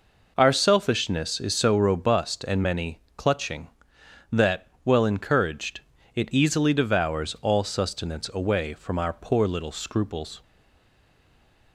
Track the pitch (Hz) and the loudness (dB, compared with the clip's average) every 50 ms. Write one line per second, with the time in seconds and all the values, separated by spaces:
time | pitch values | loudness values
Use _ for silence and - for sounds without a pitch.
0 | _ _ _ _ _ _ _ - 131 135 135 - - 202 202 196 - - 120 - | _ _ _ _ _ _ _ 4 4 4 4 4 4 4 4 4 4 0 0 0
1 | - - 92 80 78 - - - 107 104 - - - 117 104 104 101 98 95 87 | -2 -2 -2 -2 -2 -4 -6 -6 -4 -4 -2 0 2 2 4 4 4 4 2 2
2 | 85 117 117 95 82 - - - - - 98 95 95 92 87 87 85 82 80 - | 2 2 2 2 0 -4 -10 -8 -4 -2 -2 0 0 0 -2 -2 -4 -6 -8 -12
3 | _ _ _ - - 143 139 139 - - 78 76 80 - _ _ _ _ _ _ | _ _ _ -2 0 0 0 0 -4 -10 -10 -12 -12 -18 _ _ _ _ _ _
4 | - - - - _ _ 117 113 107 95 92 - - _ _ _ _ 127 127 120 | -20 -20 -20 -20 _ _ 2 4 4 4 2 -2 -8 _ _ _ _ 2 4 4
5 | 113 107 101 101 - - 147 131 101 80 78 71 - - - - _ _ _ _ | 4 2 0 -2 0 0 0 2 2 0 -4 -8 -10 -12 -12 -12 _ _ _ _
6 | _ _ _ 120 113 - - 131 147 156 139 160 147 151 147 143 131 107 110 92 | _ _ _ -4 -4 0 2 2 2 2 2 2 2 2 2 2 2 2 2 2
7 | 82 80 78 78 78 87 - - - 110 104 104 98 - - - 95 87 - - | 2 0 -2 -2 -4 -6 -8 -4 0 2 2 2 0 0 -2 -2 -2 -2 -4 -6
8 | - 85 80 78 - - - 95 92 101 104 90 78 76 76 - - - 92 87 | -6 -6 -6 -6 -8 -8 -6 -4 0 0 0 0 -2 -4 -8 -10 -6 -4 -2 -2
9 | 85 85 82 - - - 127 117 107 95 90 85 80 76 - - - - - 110 | -2 -2 -4 -8 -4 0 2 2 2 2 0 -4 -6 -6 -10 -10 -12 -4 -2 -2
10 | 107 101 87 80 78 - - - _ _ _ _ _ _ _ _ _ _ _ _ | -2 -2 -6 -10 -10 -10 -14 -18 _ _ _ _ _ _ _ _ _ _ _ _
11 | _ _ _ _ _ _ _ _ _ _ _ _ _ _ | _ _ _ _ _ _ _ _ _ _ _ _ _ _